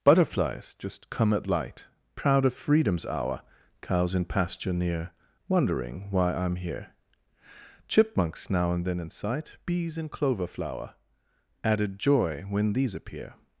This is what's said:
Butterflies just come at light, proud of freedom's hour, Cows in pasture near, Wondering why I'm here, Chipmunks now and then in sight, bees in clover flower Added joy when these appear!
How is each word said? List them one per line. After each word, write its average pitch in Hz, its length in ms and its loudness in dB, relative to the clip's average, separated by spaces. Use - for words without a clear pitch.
Butterflies 101 760 4
just - 320 -10
come 107 200 2
at 98 140 0
light, 85 420 -4
proud 139 280 2
of 131 120 2
freedom's 131 500 2
hour, 65 380 -4
Cows 90 340 0
in 90 100 2
pasture 90 480 -2
near, 87 380 -2
Wondering 92 640 0
why 90 240 2
I'm 90 220 0
here, 87 400 -8
Chipmunks 98 640 2
now 87 220 2
and 87 120 -2
then 90 160 -2
in 85 100 -8
sight, - 560 -6
bees 170 320 -4
in 160 120 -6
clover 113 380 0
flower 67 480 -8
Added 104 360 0
joy 92 500 2
when 104 240 0
these 120 220 -2
appear! - 400 -10